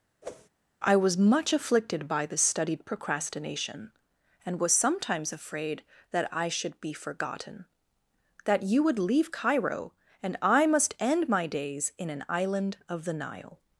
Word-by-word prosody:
I 200 Hz, 0 st, +7 dB
was 190 Hz, -2 st, +3 dB
much 245 Hz, +12 st, +5 dB
afflicted 225 Hz, -, +1 dB
by 150 Hz, -1 st, -1 dB
this 150 Hz, -, +1 dB
studied 160 Hz, -1 st, +2 dB
procrastination, -, -, -5 dB, 0.5 s
and 180 Hz, -1 st, -5 dB
was 175 Hz, -1 st, +5 dB
sometimes 235 Hz, -, +2 dB
afraid 155 Hz, -1 st, -7 dB, 0.3 s
that 175 Hz, -2 st, -1 dB
I 165 Hz, +1 st, -1 dB
should 170 Hz, +1 st, -4 dB
be 160 Hz, -, -7 dB
forgotten; 150 Hz, -, -8 dB, 0.8 s
that 200 Hz, -2 st, +2 dB
you 235 Hz, +10 st, +3 dB
would 320 Hz, -7 st, +2 dB
leave 265 Hz, -, +2 dB
Cairo, -, -, -1 dB, 0.3 s
and -, -, -4 dB
I 290 Hz, +3 st, +6 dB
must 305 Hz, -2 st, +4 dB
end 310 Hz, +9 st, +1 dB
my 190 Hz, -4 st, +2 dB
days 145 Hz, -2 st, -3 dB
in 180 Hz, -3 st, -6 dB
an 145 Hz, -2 st, -8 dB
island 195 Hz, +3 st, -2 dB
of 170 Hz, -2 st, -7 dB
the 175 Hz, -, -3 dB
Nile. 150 Hz, -3 st, -10 dB
180 Hz, 150 wpm, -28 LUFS, 160-230 Hz, 0.8 s, I